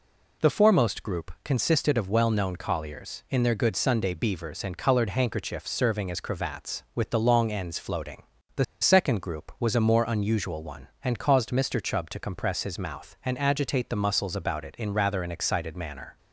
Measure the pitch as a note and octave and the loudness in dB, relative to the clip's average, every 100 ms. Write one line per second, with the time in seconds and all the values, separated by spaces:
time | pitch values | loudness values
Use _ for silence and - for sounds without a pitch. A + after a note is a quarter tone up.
0 | _ _ _ _ D3+ - G#3+ F3+ A2+ - | _ _ _ _ 2 6 6 8 4 0
1 | - F2 - - - C3 - - - A#2+ | -4 -4 -4 -14 -2 -2 2 2 2 0
2 | F#2+ A2 A#2 G#2+ F#2+ F2 - E2+ D2+ D2 | 2 2 4 2 0 -2 -2 -2 -2 -10
3 | - - _ C3 A#2+ A2 A#2 F#2+ C#3+ A#2 | -12 -16 _ 2 2 4 2 2 0 2
4 | G2 F2 A2+ F2 E2 D2 G2 F#2 - B2+ | 0 0 0 -2 -6 -6 -8 -2 2 2
5 | G#2+ G2 B2 G2+ - E2 - - A#2+ G#2+ | 2 0 0 -2 -4 -8 -6 0 0 0
6 | F#2+ F2 - F2 E2+ C#2+ - - _ - | -4 -6 -6 -4 -4 -6 -10 -12 _ -4
7 | A2 A#2 A2+ A#2+ A2+ G#2 F2 E2 - F2 | 0 2 4 4 2 -2 -6 -8 -6 -6
8 | D2 - _ _ _ - C3 _ - F#3+ | -6 -12 _ _ _ -2 -2 _ 4 4
9 | - G#2+ - D#2 - - A#2+ A#2 A2 A2+ | 4 -2 -2 -8 -8 -2 0 2 4 4
10 | A#2 A2 G2+ A2 F#2+ D#2 D#2+ C#2 - _ | 2 0 0 0 -2 -6 -8 -12 -16 _
11 | C3 A#2 - C3+ A2+ B2+ - A#2 - F#2+ | -4 -2 4 4 4 -2 0 -2 -2 -4
12 | D#2+ - - F#2 G#2 F2+ G2+ F2+ F2 D2 | -4 -6 -6 -2 -2 -2 -6 -4 -6 -8
13 | - - C3 B2 C#3+ C#3+ C#3 C3+ - G#2+ | -14 -8 -6 -2 0 0 0 -2 -2 0
14 | G2+ - F#2+ F#2 F2 D#2 D2 - G#2+ G2+ | 0 0 -2 -2 -2 -4 -8 -6 -2 0
15 | G2+ G2 F2 E2+ - F#2 D#2+ E2 D#2+ C2+ | 0 0 -4 -4 -2 -2 -2 -6 -8 -8
16 | A#1+ - _ | -14 -18 _